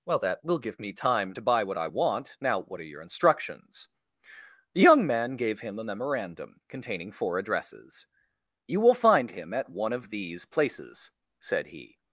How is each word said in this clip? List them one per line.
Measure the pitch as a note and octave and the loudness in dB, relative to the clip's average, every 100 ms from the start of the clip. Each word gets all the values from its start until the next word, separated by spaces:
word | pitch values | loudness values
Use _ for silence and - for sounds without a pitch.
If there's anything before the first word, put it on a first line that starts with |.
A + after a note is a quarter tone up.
"Well, | - D#3+ | 0 0
that | F#2 - | 0 -2
will | D#3 E3+ | -2 -2
give | A2+ - | -2 -6
me | G2+ | -10
time | F#2+ C3 A#2 F#2+ | -2 0 2 0
to | F#2+ | -2
buy | A2+ A#2+ | 2 2
what | G2 F2 | 2 -2
I | E2 | -2
want. | F2+ D#3+ G#2 C3+ - | 0 0 0 -6 -6
Now, | C3+ G2+ | -2 -2
what | - F2+ | -2 -10
are | D#2+ | -10
your | D2 | -14
instructions?" | F2 - E3+ D3+ - - _ - - _ _ _ - - - - _ | -14 4 4 4 -4 -12 _ -14 -14 _ _ _ -20 -20 -20 -20 _
The | F3 | 6
young | E4+ D4+ | 8 8
man | E3+ A#2 A#2+ | 6 0 0
gave | C3 A#2 G#2 | -2 -2 -2
him | A2+ G#2 | -6 -8
a | |
memorandum, | A2+ G2+ C3+ C3+ F#2+ D#2+ B1 _ _ | -6 -6 -4 -4 -6 -10 -14 _ _
containing | C3+ A#2+ F#2 F#2 | -12 -8 -8 -8
four | - G#2 F2+ | -4 -2 -2
addresses. | G2+ F#2 - A1 A1 - - _ _ _ _ _ | 0 -2 -2 -14 -14 -16 -16 _ _ _ _ _
"You | - F3+ | -4 4
will | A#3 | 4
find | A#3 A3+ F3 B2 | 6 6 6 2
him | F#2+ D#2+ | -8 -6
at | A2+ - | -6 -6
one | F2+ A2 | -4 -2
of | B2 G#2 | -2 -4
these | G#2+ F2+ E2+ | -8 -6 -8
places," | - - D3 - B1 - - _ _ _ | -4 0 0 -2 -10 -12 -12 _ _ _
said | - E2+ C#2+ | -2 -2 -2
he. | D#2+ A1+ _ _ | -14 -18 _ _